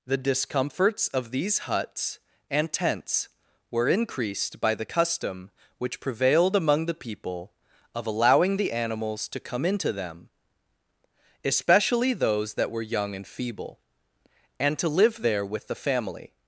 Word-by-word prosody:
The 135 +1 0
discomforts 135 - +1
of 125 -3 -3
these 185 +11 +1
huts - - -3 0.3
and 150 +2 0
tents - - 0 0.4
were 120 +1 +1
increased 125 - -1
by 110 0 +2
the 110 - -6
custom 110 - -1 0.3
which 125 0 -4
prevailed 135 - +3
among 160 -4 +3
the 170 - -1
people 100 - -8 0.4
of 115 -1 -6
allowing 120 - +5
the 205 - 0
animals 110 -2 -3
to - - -6
come 125 +6 -4
into 195 +2 +1
them, 90 -4 -8 1.1
especially 240 +5 +4
those 105 - 0
that - - -1
were 115 0 -4
young 105 -3 -3
and 95 0 -10
feeble, 120 -4 -7 0.8
and 145 +2 +1
to 170 - +1
live 215 +8 +4
there 105 -3 +1
with 105 +2 -6
the - - -4
family. - - -3
130 Hz, 140 wpm, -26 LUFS, 110-170 Hz, 1.1 s, allowing